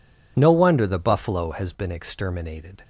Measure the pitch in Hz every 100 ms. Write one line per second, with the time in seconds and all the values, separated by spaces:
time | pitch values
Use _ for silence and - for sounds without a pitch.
0 | _ _ _ - 156 165 180 151 101 92
1 | 98 104 - 92 82 - 92 - 95 85
2 | - - 95 90 80 80 82 98